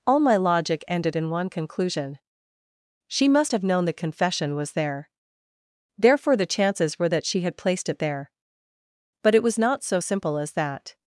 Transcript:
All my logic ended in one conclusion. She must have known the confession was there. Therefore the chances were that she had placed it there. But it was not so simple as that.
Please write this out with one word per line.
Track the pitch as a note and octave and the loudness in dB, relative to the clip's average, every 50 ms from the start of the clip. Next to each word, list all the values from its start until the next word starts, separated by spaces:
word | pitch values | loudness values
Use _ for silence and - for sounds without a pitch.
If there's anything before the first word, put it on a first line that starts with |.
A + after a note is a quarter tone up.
| _ | _
All | - C4 D4 | 2 2 4
my | D4+ C4+ A3 | 4 4 4
logic | F#3+ F#3 F3+ F3 E3+ E3 - E3 D3+ - | 4 4 2 2 2 0 0 -4 -4 -2
ended | - F3+ F3 E3 E3 D3+ | -4 -4 0 0 0 -2
in | E3 D#3+ D#3+ | 0 -4 -2
one | E3 F3 F3+ F#3+ | -4 -4 -4 -4
conclusion. | - E3+ D#3+ D#3 - - F#3 F3+ - D#3+ C#3 C3+ C#3 - _ _ _ _ _ _ _ _ _ _ _ _ _ _ _ _ _ | -6 -6 -8 -6 -4 -4 -4 -2 -2 -4 -6 -6 -10 -14 _ _ _ _ _ _ _ _ _ _ _ _ _ _ _ _ _
She | _ - - C4+ | _ 0 2 4
must | C#4 C#4 D4 D4+ - | 6 6 4 4 2
have | A#3 G#3 F#3 | -2 -2 0
known | F#3 F#3 F3+ F3 | 0 0 2 0
the | E3+ | -2
confession | D#3+ - - D#3+ D3 - F#3 F3+ - - E3+ D3 D3 | -2 -4 -6 -6 -2 0 -2 -2 0 -2 -4 -4 -2
was | D3 D3 - | -4 -6 -4
there. | - E3 D3+ D3 C#3 C#3 D3 _ _ _ _ _ _ _ _ _ _ _ _ _ _ _ _ _ _ | -4 -4 -4 -2 -4 -8 -10 _ _ _ _ _ _ _ _ _ _ _ _ _ _ _ _ _ _
Therefore | - G3+ A#3 C#4 C#4+ - D4+ C4+ | 4 4 6 6 4 2 0 2
the | G3+ F#3 | 2 0
chances | - - - G3 G3 G3 - E3+ D3+ - _ | -2 0 0 0 0 2 0 -2 -2 0 _
were | F3 E3 | -2 0
that | E3+ D#3 - | 0 -2 -2
she | - - F#3 | -2 -4 -2
had | F3 F3+ E3 | -2 -2 -6
placed | - - F#3+ F3+ F3+ - - | -4 -4 -2 -2 -2 -4 -6
it | D3 _ | -6 _
there. | D#3+ D3+ C#3+ C#3 C#3+ _ _ _ _ _ _ _ _ _ _ _ _ _ _ _ _ _ _ _ | -4 -4 -4 -6 -10 _ _ _ _ _ _ _ _ _ _ _ _ _ _ _ _ _ _ _
But | - G#3+ G#3+ | 2 4 4
it | A3 | 4
was | A#3 A#3 G#3+ A3+ | 2 2 0 0
not | A3 A#3+ A3+ - | 0 0 0 -2
so | - - G3+ | -4 -4 -2
simple | F3+ - - G3+ G3+ - E3 D3 | -2 -2 -2 -4 -4 -2 -2 -2
as | D3 D3 D3+ | -2 -4 -4
that. | - E3+ D#3 C#3+ C#3 C3+ _ - - _ _ _ _ | -4 -4 -4 -4 -6 -10 _ -20 -20 _ _ _ _